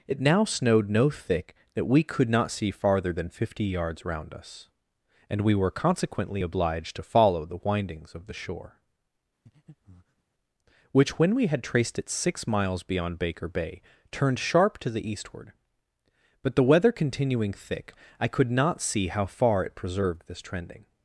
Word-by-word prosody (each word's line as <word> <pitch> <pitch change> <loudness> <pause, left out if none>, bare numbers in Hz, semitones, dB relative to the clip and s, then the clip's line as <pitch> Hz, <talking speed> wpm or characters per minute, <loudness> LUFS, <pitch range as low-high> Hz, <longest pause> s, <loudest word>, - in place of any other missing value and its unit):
It 135 - -3
now 160 +11 +5
snowed 110 - +3
no 115 +7 +4
thick 150 - -4 0.2
that - - -2
we 145 +7 +5
could 135 -5 0
not 115 0 +2
see 105 -3 -2
farther 95 -2 +1
than 85 0 -6
fifty 110 +3 -5
yards 85 -4 -4
round 80 -3 -7
us, - - -16 0.6
and 105 - -2
we 105 0 +4
were 95 -2 +1
consequently 165 - -2
obliged 85 -2 -3
to - - -9
follow 75 - +4
the 85 +2 -11
windings 95 -7 -4
of 85 +5 -15
the 110 - -12
shore, - - -11 2.1
which, 135 +2 +4
when 170 +8 +5
we 255 -4 +3
had 150 -8 -2
traced 120 -2 0
it - - -7
six 180 -6 -2
miles 95 -5 -1
beyond 85 -2 -4
Baker 85 -2 -4
Bay, - - -6 0.3
turned 135 -4 0
sharp 185 - +4
to 125 - -5
the 110 -2 -5
eastward; 105 -2 -10 0.9
but 135 -2 -2
the 135 - +6
weather 160 - +7
continuing 130 - -1
thick, 100 - -10 0.3
I 115 - +1
could 120 +1 +1
not 130 +2 +2
see 100 -5 0
how 100 +4 -2
far 100 0 +2
it - - -11
preserved 90 -2 -4
this 90 0 -12
trending. 90 -3 -11
105 Hz, 170 wpm, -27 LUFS, 90-135 Hz, 2.1 s, weather